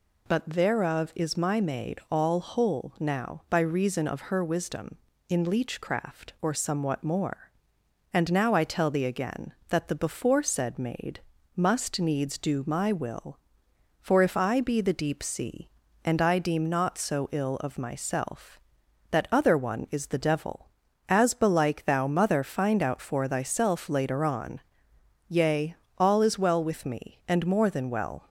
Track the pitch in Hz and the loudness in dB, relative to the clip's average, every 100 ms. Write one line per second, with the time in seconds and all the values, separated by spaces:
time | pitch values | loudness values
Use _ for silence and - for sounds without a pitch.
0 | _ _ _ 160 160 165 185 233 175 160 | _ _ _ -2 0 2 2 2 2 0
1 | 160 - 160 - 175 214 180 127 113 - | -2 -2 -2 0 0 0 0 -2 -6 -10
2 | _ 156 160 175 - - 233 147 - - | _ 0 2 0 -2 0 0 0 -6 -6
3 | 151 139 120 - _ 170 165 175 196 185 | -4 -4 -6 -12 _ 2 2 2 0 0
4 | 151 143 - 185 165 170 - - - - | -2 -4 -4 -2 0 -4 -4 -10 -10 -16
5 | _ _ _ 175 170 214 247 - - 123 | _ _ _ 0 2 0 -2 -8 -6 -6
6 | - - - _ 160 143 - 147 143 135 | -6 -18 -20 _ -4 -4 -2 -2 -2 -2
7 | 156 180 175 - - _ _ _ _ _ | -2 -2 -2 -6 -16 _ _ _ _ _
8 | _ 180 170 180 226 190 160 - 156 143 | _ 0 2 2 4 2 2 0 0 2
9 | 127 123 127 - - - - 170 - 151 | -2 -2 -6 -6 -12 -16 -2 -2 0 -2
10 | 160 - 247 277 285 - 123 123 123 - | -2 0 2 2 2 -2 -4 -4 -6 -6
11 | - - - _ _ - 180 247 - - | -10 -12 -20 _ _ 0 2 2 -2 -2
12 | 165 143 143 - - 139 139 160 208 185 | 0 0 -2 -4 -2 -2 0 0 0 -2
13 | 120 113 143 - _ _ _ _ _ _ | -4 -8 -12 -18 _ _ _ _ _ _
14 | - 190 185 - 185 254 247 226 190 170 | 2 4 6 2 0 0 2 0 0 0
15 | 147 143 - - 123 - - _ _ _ | -2 -4 -6 -6 -8 -10 -18 _ _ _
16 | - 165 170 180 175 165 160 175 185 - | -2 2 2 2 0 0 0 0 -2 -4
17 | - 143 139 151 131 131 143 135 120 - | -4 -4 -2 -4 -4 -4 -6 -6 -8 -8
18 | - 160 - - - - _ _ _ _ | -6 -4 -4 -10 -18 -20 _ _ _ _
19 | _ 160 - 247 277 156 123 110 - 147 | _ -2 2 2 4 4 0 -6 -4 -6
20 | - 143 151 160 - - - _ _ _ | -4 -2 0 0 -2 -10 -18 _ _ _
21 | - 190 240 - 214 170 151 151 - 139 | 2 4 4 4 2 4 2 0 0 0
22 | 135 151 214 151 135 - 202 214 135 - | 2 2 2 2 0 -2 2 2 2 -2
23 | - 143 135 131 131 - 226 170 - 143 | -4 -2 0 -2 -2 0 2 0 0 -2
24 | 135 131 156 120 65 - _ _ _ _ | 0 0 0 -2 -8 -12 _ _ _ _
25 | _ _ _ 170 160 151 156 - _ _ | _ _ _ 2 2 2 -2 -8 _ _
26 | 185 208 220 214 190 170 160 156 135 120 | 4 6 4 4 2 2 0 -4 -8 -8
27 | - _ - 175 165 196 214 147 127 117 | -12 _ 0 0 2 2 2 0 -4 -4
28 | 78 - _ | -4 -8 _